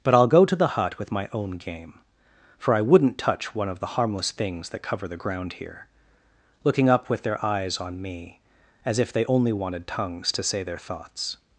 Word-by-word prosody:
But 130 - +2
I'll 125 0 +8
go 170 +9 +9
to 190 0 0
the 180 -2 +4
hut 105 -7 -2
with 105 - -9
my 100 -2 -3
own 105 -4 -5
game, 85 -2 -12 0.6
for - - +2
I 110 - +3
wouldn't 135 +1 +6
touch - - -2
one 105 -3 -3
of 90 -1 -8
the - - -6
harmless 105 -7 0
things 90 -6 -6
that - - -9
cover 100 - -5
the 85 -1 -10
ground 90 -1 -6
here, 85 - -14 0.8
looking 140 -3 +4
up 125 0 +4
with 120 - -2
their 105 -2 -3
eyes 95 -4 -1
on 90 0 -9
me, 90 -2 -11 0.5
as - - -1
if - - 0
they 115 - +1
only 125 -2 +2
wanted 90 -4 -5
tongues 90 -4 -2
to - - -3
say 100 -2 0
their 85 -2 -8
thoughts." - - -7
100 Hz, 210 wpm, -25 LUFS, 90-120 Hz, 0.8 s, go